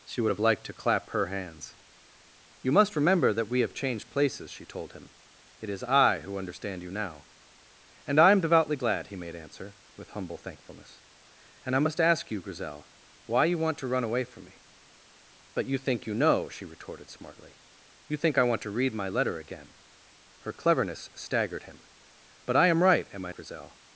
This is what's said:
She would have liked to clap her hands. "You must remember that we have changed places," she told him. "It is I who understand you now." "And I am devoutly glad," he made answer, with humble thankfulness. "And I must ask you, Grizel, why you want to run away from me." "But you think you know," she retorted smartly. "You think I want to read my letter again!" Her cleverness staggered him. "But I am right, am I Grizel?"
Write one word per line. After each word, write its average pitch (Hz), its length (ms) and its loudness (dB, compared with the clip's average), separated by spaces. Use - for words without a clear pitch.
She - 160 -4
would 110 100 4
have 98 100 0
liked 110 260 2
to 98 80 -10
clap - 380 0
her 104 160 0
hands. 90 480 -8
"You 131 100 0
must 196 240 4
remember 151 380 4
that 107 160 -2
we 127 120 2
have 110 120 0
changed 123 360 -6
places," 139 420 0
she - 140 -14
told 85 280 -10
him. 73 180 -18
"It 107 100 -6
is 101 140 -4
I 120 380 4
who 98 180 -6
understand 92 440 -6
you 90 80 -8
now." 92 340 -6
"And 143 120 4
I 175 120 10
am 202 100 6
devoutly 160 340 4
glad," 110 320 0
he 104 80 -10
made 85 200 -8
answer, 87 400 -14
with - 160 -14
humble 87 260 -6
thankfulness. - 680 -16
"And 131 100 0
I 135 40 4
must 156 220 0
ask 165 300 2
you, 101 100 -2
Grizel, 85 460 -10
why 123 200 2
you 175 140 0
want 160 200 -2
to 135 80 -6
run 127 160 0
away 120 220 0
from 87 200 -18
me." - 160 -20
"But 113 140 -2
you 135 100 -2
think 123 300 -4
you 107 80 -4
know," 113 340 2
she - 160 -12
retorted 80 440 -12
smartly. 76 480 -18
"You 151 100 -4
think 151 200 2
I 131 60 6
want 120 200 2
to 107 80 -4
read 123 220 0
my 101 160 -4
letter 107 280 0
again!" 78 380 -12
Her 110 140 -8
cleverness 120 600 0
staggered 101 520 -4
him. - 200 -18
"But 120 120 2
I 165 100 6
am 170 160 4
right, 160 300 4
am 95 120 -8
I 90 80 -8
Grizel?" 78 460 -14